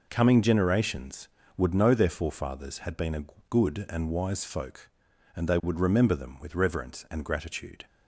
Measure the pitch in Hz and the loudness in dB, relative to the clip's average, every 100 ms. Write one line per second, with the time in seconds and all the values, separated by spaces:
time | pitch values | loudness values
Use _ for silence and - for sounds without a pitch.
0 | _ - 120 123 107 110 90 98 107 69 | _ 2 6 6 6 4 4 2 0 -6
1 | 65 - - _ _ - 90 95 110 120 | -12 -16 -20 _ _ -2 0 4 4 6
2 | 90 - 80 - 69 69 69 - - 80 | 2 2 -6 -4 -8 -8 -12 -10 -10 -4
3 | 82 78 73 - _ 117 92 71 95 82 | -4 -4 -8 -18 _ 0 2 -2 -8 -4
4 | 80 82 92 98 - - 65 - - _ | -4 -2 -4 -6 -6 -8 -8 -12 -20 _
5 | _ _ _ - 85 87 85 85 90 107 | _ _ _ -6 0 0 0 0 2 4
6 | 120 76 64 67 78 87 92 76 64 - | 4 2 -4 -12 -8 0 0 0 -8 -16
7 | - 78 71 76 85 - - - - _ | -10 -10 -4 -6 -6 -12 -12 -18 -20 _